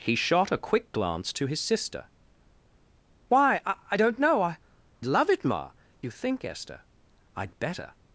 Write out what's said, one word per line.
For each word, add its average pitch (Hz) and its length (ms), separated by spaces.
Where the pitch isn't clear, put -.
He 117 120
shot 175 360
a - 60
quick - 340
glance - 420
to - 120
his 143 160
sister. - 480
"Why, 262 380
I - 100
I 202 60
don't 220 220
know. 285 240
I 170 160
Love 185 240
it, 392 160
ma, 80 280
you 123 80
think, 262 340
Esther, - 380
I'd 95 240
better." 160 340